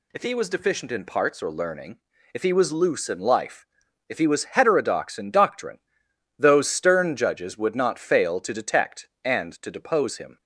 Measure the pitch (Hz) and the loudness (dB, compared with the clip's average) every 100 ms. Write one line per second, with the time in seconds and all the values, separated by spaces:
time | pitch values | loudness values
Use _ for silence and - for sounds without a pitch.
0 | _ - - 247 185 185 202 175 - 113 | _ -8 -4 -2 -2 -2 -2 -2 -6 -8
1 | 90 98 107 - 87 78 85 76 73 - | -4 -2 -2 -2 -8 -4 -6 -6 -14 -18
2 | _ _ _ - 190 180 165 156 180 131 | _ _ _ -4 0 2 2 2 0 0
3 | - 90 101 117 69 - _ _ _ _ | -6 -2 2 2 0 -14 _ _ _ _
4 | _ - 156 147 - 233 240 175 120 87 | _ -2 0 0 0 2 4 4 2 -2
5 | 73 - 101 190 202 - 76 - _ _ | -4 -12 0 2 2 0 -14 -16 _ _
6 | _ _ _ _ 147 143 135 - 185 185 | _ _ _ _ 6 6 2 0 2 4
7 | 175 123 110 85 90 104 107 117 123 - | 2 0 -2 -2 -10 -2 -2 0 -2 -4
8 | - 135 87 90 - 110 - 156 - - | 0 2 2 -2 -6 -8 -2 -2 -2 -8
9 | - _ 127 120 85 - 107 90 - 160 | -20 _ -4 -2 -4 -12 -14 -14 -4 -2
10 | 120 - 67 62 | -2 -6 -16 _